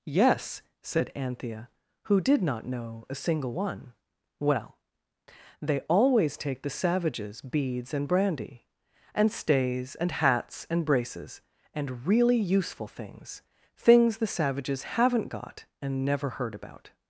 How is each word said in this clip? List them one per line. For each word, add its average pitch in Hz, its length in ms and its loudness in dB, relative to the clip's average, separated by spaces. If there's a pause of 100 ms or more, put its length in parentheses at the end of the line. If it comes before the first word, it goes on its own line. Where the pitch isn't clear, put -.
"Yes," 165 580 0 (180)
said - 340 -2
Anthea, 120 540 -6 (340)
who 196 180 4
did 254 220 2
not 135 240 -2
know 117 440 -6
a 139 60 -6
single 143 380 -2
one. 127 420 -6 (440)
"Well, 143 400 0 (800)
they 143 280 0
always 208 480 2
take - 280 -6
the 143 60 -2
savages 165 720 -2
beads 127 540 -2
and 143 120 -2
brandy, 175 600 -2 (480)
and 214 180 4
stays, 127 640 0
and 180 160 -2
hats, - 580 0
and 170 140 0
braces, 120 560 0 (340)
and 131 320 -6
really 240 320 4
useful 185 500 0
things, - 540 -14 (360)
things 233 400 6
the 220 100 -2
savages 139 560 -2
haven't 240 460 0
got, - 340 -10 (160)
and 135 240 -2
never 139 280 0
heard 113 240 -6
about. - 360 -14 (180)